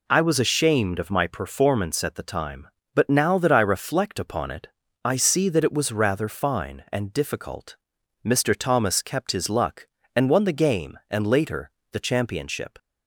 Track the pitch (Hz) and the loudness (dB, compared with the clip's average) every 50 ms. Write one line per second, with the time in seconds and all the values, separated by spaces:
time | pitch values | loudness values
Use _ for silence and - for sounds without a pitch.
0 | _ _ 117 151 165 165 160 123 120 - - - 160 160 156 131 107 92 90 85 | _ _ 4 4 4 4 2 2 2 0 2 2 4 4 4 4 2 0 -2 -4
1 | 87 - 101 90 87 87 - - 98 - - - 135 143 135 113 90 80 - - | -4 0 0 0 0 0 -2 -8 -10 -10 0 2 4 4 4 2 0 -2 -2 -4
2 | - 82 _ - 90 - - 87 78 73 69 69 73 - _ _ _ _ _ 147 | -4 -4 _ -8 -12 -6 -6 -6 -6 -6 -10 -14 -18 -20 _ _ _ _ _ 0
3 | - - 143 143 147 170 185 190 170 160 143 117 107 98 98 - - - 143 175 | 2 4 2 2 4 2 2 2 4 4 4 4 4 4 0 -2 -2 -4 -2 -2
4 | 202 - - - 90 - - 85 69 67 67 78 - - _ _ _ _ _ _ | -2 -2 -4 -10 -8 -6 -6 -6 -6 -6 -8 -12 -14 -20 _ _ _ _ _ _
5 | _ 120 131 127 - - - 180 196 196 156 160 156 - 143 147 143 - 113 104 | _ -4 -2 0 0 0 2 2 0 2 2 2 2 2 0 -2 -4 -2 0 2
6 | 110 101 98 101 110 104 - - - 143 135 101 71 67 69 67 - _ - 101 | 2 2 2 0 -4 -6 -4 -4 -2 -2 -2 -2 -4 -6 -10 -16 -12 _ -6 -6
7 | 104 98 _ 139 147 - - - - - 67 - _ - - _ _ _ _ _ | -6 -4 _ -2 -2 -2 -4 -8 -8 -12 -12 -12 _ -20 -20 _ _ _ _ _
8 | _ _ _ _ _ 107 120 - - - 101 _ - 135 127 123 110 95 - - | _ _ _ _ _ 0 0 0 2 0 -2 _ 0 0 0 2 2 0 -2 -2
9 | - - - - _ - - 92 82 - 104 120 107 80 _ - - _ _ _ | -4 -4 -8 -8 _ -4 -6 -4 -4 -2 0 0 -2 -2 _ -12 -20 _ _ _
10 | _ _ _ 117 131 131 147 202 214 196 151 139 156 147 117 90 76 65 - - | _ _ _ 0 2 4 4 4 4 2 0 2 2 2 2 0 -4 -8 -14 -20
11 | _ _ - 107 107 104 123 147 160 - 80 69 69 - _ _ _ _ - 104 | _ _ -4 -2 2 2 2 2 2 -2 -6 -8 -8 -12 _ _ _ _ -10 -8
12 | - - 120 123 123 110 - 80 71 71 - - - - _ - _ _ _ _ | -4 -2 -2 -2 -2 -2 -6 -8 -8 -8 -8 -8 -10 -12 _ -20 _ _ _ _
13 | _ | _